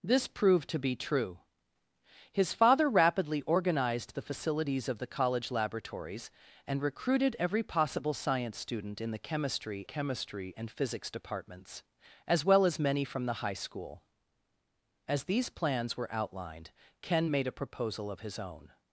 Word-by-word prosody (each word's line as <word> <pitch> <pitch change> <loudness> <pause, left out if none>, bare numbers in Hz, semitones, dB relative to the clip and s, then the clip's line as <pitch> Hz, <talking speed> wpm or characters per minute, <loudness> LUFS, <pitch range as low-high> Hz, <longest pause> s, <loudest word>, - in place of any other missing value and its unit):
This 255 +7 +4
proved 185 -7 +4
to 160 - -1
be 130 -1 0
true. 115 - -1 0.9
His 190 -5 +2
father 265 +7 +7
rapidly 165 - +4
organized 150 -9 +1
the - - -3
facilities 145 -2 -2
of 125 - -2
the 125 - -6
college 125 -1 0
laboratories 115 -1 -4 0.3
and 140 0 -2
recruited 255 - +1
every 200 +4 +1
possible 155 - 0
science 125 -7 -2
student 105 -3 -6
in 115 0 -4
the 110 - -5
chemistry 115 -10 -3
chemistry 110 - -5
and 115 0 -7
physics 135 -2 -3
departments, 90 +1 -9 0.4
as 170 -3 +3
well 195 0 +8
as 175 -3 +2
many 140 -1 +2
from 130 -1 -5
the 120 -3 -2
high 100 -2 -2
school. - - -9 1.0
As 145 -1 -1
these 235 +6 +1
plans 125 -8 -1
were 120 -2 -5
outlined, 90 -7 -6 0.3
Ken 165 -2 +1
made 140 -2 +1
a 130 - -2
proposal 110 -6 -5
of 95 - -9
his 105 -3 -8
own. - - -10
135 Hz, 150 wpm, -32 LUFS, 115-165 Hz, 1.0 s, well